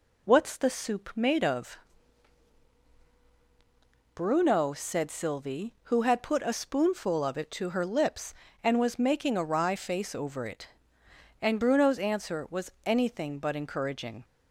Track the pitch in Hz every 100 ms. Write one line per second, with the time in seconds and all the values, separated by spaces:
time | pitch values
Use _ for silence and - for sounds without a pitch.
0 | _ _ - 262 - - 262 - - 202
1 | - 226 240 311 156 123 - - _ _
2 | _ _ _ _ _ _ _ _ _ -
3 | _ _ _ _ _ _ _ _ _ _
4 | _ - 180 302 339 190 143 143 - 175
5 | 156 - 160 143 143 135 220 _ - 233
6 | 233 240 - 302 240 226 - 269 339 370
7 | 196 160 139 131 156 - 180 180 175 247
8 | 277 - - - - _ 226 240 240 -
9 | 247 294 294 208 156 156 175 190 - 180
10 | 202 - 143 139 113 - - _ _ _
11 | _ - - _ 220 220 233 277 277 247
12 | 202 208 - 160 139 - - _ - 233
13 | 240 - 147 143 151 147 147 - 135 135
14 | 120 110 - _ _